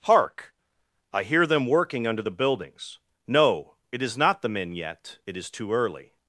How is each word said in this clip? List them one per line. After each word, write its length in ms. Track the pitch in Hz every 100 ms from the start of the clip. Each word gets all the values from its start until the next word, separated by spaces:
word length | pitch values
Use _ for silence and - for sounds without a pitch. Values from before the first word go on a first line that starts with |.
Hark! 500 | - 220 107 - - _ _ _ _ _ _
I 80 | 98
hear 240 | 98 160
them 220 | 165 151 127
working 400 | 156 170 127 113
under 160 | 110
the 100 | 104
buildings! 680 | 90 135 123 71 _ - - _ _ -
No! 480 | 139 143 82 - _ _
it 100 | 123
is 140 | 127 113
not 260 | 160 190
the 60 | 120
men 240 | 104 87
yet. 460 | 87 80 82 - - -
It 100 | 92
is 140 | 87
too 240 | - 104
early. 400 | 113 113 73 - _